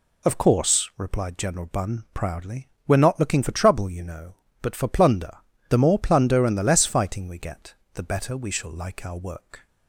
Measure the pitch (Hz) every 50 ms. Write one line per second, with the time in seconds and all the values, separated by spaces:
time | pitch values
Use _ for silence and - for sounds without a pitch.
0 | _ _ _ _ _ 175 - - - 170 117 87 76 - - - - - _ -
1 | 98 92 - 104 95 90 87 - - 95 87 90 85 80 - 98 92 101 117 117
2 | 110 _ _ - 113 95 82 85 90 95 113 131 131 _ _ _ _ - 143 139
3 | 143 160 - - 156 - - 143 123 - - - - 220 170 113 101 92 87 87
4 | 87 87 82 80 82 87 - _ _ _ _ _ - 113 - - 135 - - -
5 | 185 151 113 90 85 - - - _ _ _ _ _ _ 123 120 135 156 196 208
6 | - - 175 143 127 123 127 127 127 117 104 98 95 120 165 - - - - 131
7 | 104 - - 104 92 90 87 85 - 85 76 _ _ - _ _ _ _ _ -
8 | 87 - 101 95 - - 127 131 127 104 - - - 85 80 85 87 92 - -
9 | - 92 87 87 87 92 82 - _ _ - - _ _ _ _ _